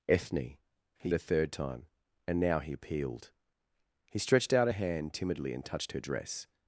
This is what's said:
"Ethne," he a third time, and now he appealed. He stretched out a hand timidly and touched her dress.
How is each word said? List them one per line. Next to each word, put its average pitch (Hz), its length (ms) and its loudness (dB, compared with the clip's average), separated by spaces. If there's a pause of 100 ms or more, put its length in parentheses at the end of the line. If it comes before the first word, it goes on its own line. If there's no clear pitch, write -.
"Ethne," 71 500 2 (420)
he 92 140 -2
a 82 60 4
third 78 340 2
time, 67 340 -6 (400)
and 87 120 0
now 87 200 4
he 73 140 -6
appealed. 65 600 -6 (760)
He 107 80 -4
stretched - 340 4
out 123 160 6
a 120 40 2
hand 85 420 -2
timidly 76 400 -2
and 64 120 -6
touched - 260 -6
her 71 80 -6
dress. - 480 -6 (200)